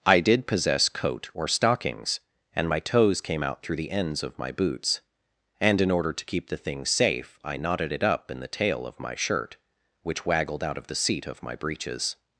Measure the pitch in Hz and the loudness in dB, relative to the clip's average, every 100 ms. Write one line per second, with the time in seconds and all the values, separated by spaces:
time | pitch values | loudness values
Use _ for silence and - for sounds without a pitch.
0 | - 92 87 123 - 95 80 71 - - | 8 8 8 4 4 0 2 2 0 0
1 | 80 60 - 87 78 - 117 123 73 55 | -2 -2 -10 -8 -4 2 2 2 -2 -6
2 | 55 - _ _ _ - 82 78 - 120 | -8 -8 _ _ _ -4 0 -2 2 4
3 | 107 92 - 80 71 64 - 80 78 98 | 6 4 -2 -2 -2 -4 -6 -4 -2 -2
4 | 85 73 65 - 64 67 92 64 - - | -2 -4 -6 -6 -8 0 0 0 -2 -4
5 | _ _ _ _ _ _ 104 98 92 90 | _ _ _ _ _ _ 4 4 4 2
6 | 80 78 - 90 - 80 - 69 65 - | 0 -4 -4 -6 -4 -8 -6 -6 -4 2
7 | 120 62 - _ 73 67 80 87 80 73 | 2 0 -8 _ -10 -4 -2 -2 -2 0
8 | 104 85 - 64 64 - 104 67 62 - | 0 0 -4 -10 -10 -2 -2 -2 -6 -10
9 | 60 60 - 85 - - _ _ _ _ | -10 -6 -2 -2 -4 -14 _ _ _ _
10 | 85 80 - 82 76 76 78 67 - - | -6 -4 0 2 0 -4 -4 -6 -6 -4
11 | - 82 67 65 60 62 76 76 - 62 | -2 -2 -4 -10 -10 -6 -6 -6 -8 -6
12 | - - _ | -6 -8 _